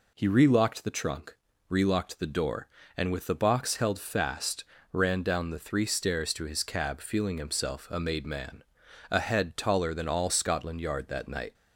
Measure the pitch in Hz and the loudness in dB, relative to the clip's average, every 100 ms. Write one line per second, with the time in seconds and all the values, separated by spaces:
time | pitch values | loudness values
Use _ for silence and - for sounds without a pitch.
0 | _ - 101 107 147 117 110 - 107 - | _ 0 4 8 8 8 4 0 -6 -4
1 | 80 69 - - _ _ _ 92 98 92 | -4 -6 -10 -20 _ _ _ 4 4 4
2 | - - 82 73 76 55 - - - - | 0 -6 -4 0 -2 -2 -10 -20 -14 -4
3 | 90 90 - 87 107 123 - - 110 95 | -2 -2 -2 2 4 4 0 0 0 -2
4 | - 107 73 76 - - - - _ 90 | -4 0 0 -2 -4 -6 -10 -20 _ 0
5 | 92 92 90 87 85 80 - 101 107 - | 2 2 0 0 -2 -6 -2 -2 0 0
6 | 98 82 78 - 78 76 - 90 73 73 | 0 -2 -2 -4 -4 -4 -4 -2 -4 -4
7 | - 107 104 82 73 - 73 76 - 87 | -4 -2 0 -4 -4 -4 -4 -6 -6 -4
8 | 82 78 73 71 65 - _ _ - - | -2 -2 -4 -8 -8 -14 _ _ -20 -20
9 | - 92 - 110 87 - 110 95 82 82 | -2 -2 2 0 0 -2 0 2 2 -2
10 | 80 85 90 - - 78 82 82 82 71 | -2 -2 0 0 0 -2 -2 -6 -4 -4
11 | 65 65 - 67 53 _ _ | -4 -8 -6 -8 -8 _ _